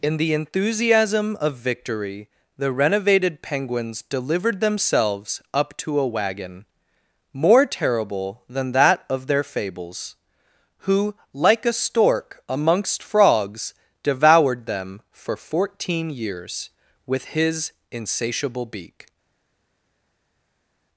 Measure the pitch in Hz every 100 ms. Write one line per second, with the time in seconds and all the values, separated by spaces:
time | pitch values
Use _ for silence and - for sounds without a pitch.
0 | 147 156 160 151 156 190 208 220 233 220
1 | 214 214 214 202 151 127 123 120 - 110
2 | 101 98 104 _ _ - 135 127 147 208
3 | 190 196 180 151 - 139 135 120 113 110
4 | - 135 127 175 214 196 214 208 - 131
5 | 110 101 110 - _ 139 147 - - 147
6 | 131 110 101 98 92 92 - _ _ _
7 | _ _ _ 131 160 240 285 - 143 117
8 | 104 98 95 110 _ 127 131 127 151 185
9 | - 131 131 143 143 123 101 90 87 92
10 | - - _ _ _ _ _ _ - 196
11 | 208 202 _ 139 170 233 240 233 - 233
12 | 190 113 - - - 135 156 180 202 -
13 | - 214 190 113 101 107 - _ _ _
14 | - 131 151 165 139 123 110 98 95 98
15 | _ _ - 107 - 165 196 _ - 165
16 | 165 131 107 90 92 - - _ _ _
17 | - 127 - 156 160 160 156 _ _ 117
18 | 107 - 120 117 139 123 117 104 85 _
19 | - _ _ _ _ _ _ _ _ _
20 | _ _ _ _ _ _ _ _ _